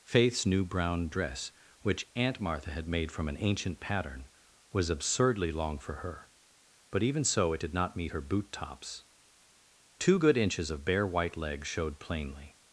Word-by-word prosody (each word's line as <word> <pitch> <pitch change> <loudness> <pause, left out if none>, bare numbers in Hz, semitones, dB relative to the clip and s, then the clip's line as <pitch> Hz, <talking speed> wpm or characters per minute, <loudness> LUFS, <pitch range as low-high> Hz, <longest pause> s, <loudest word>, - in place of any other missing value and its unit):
Faith's 125 0 +5
new 95 0 +3
brown 85 -2 -1
dress, 80 - -3 0.3
which - - 0
Aunt 125 0 +1
Martha 85 -1 -3
had 80 +1 -7
made 85 -1 -1
from 80 - -4
an 70 0 -5
ancient 100 -5 0
pattern, 75 -10 -4 0.5
was 90 -3 +2
absurdly 90 - +3
long 80 -2 -3
for - - -9
her, - - -10 0.6
but 100 - +1
even 140 +5 +2
so 85 -10 +4
it 80 - -4
did 85 -1 -5
not 90 +1 -1
meet 85 -1 -4
her 80 - -4
boot 100 +8 -2
tops. - - -9 0.9
Two 180 +2 +6
good 155 -7 +7
inches 90 -7 +1
of 75 -2 -7
bare 100 +2 +3
white 85 -2 0
leg 75 -3 -5
showed 80 -1 -3
plainly. 70 -3 -7
85 Hz, 175 wpm, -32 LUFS, 80-100 Hz, 0.9 s, good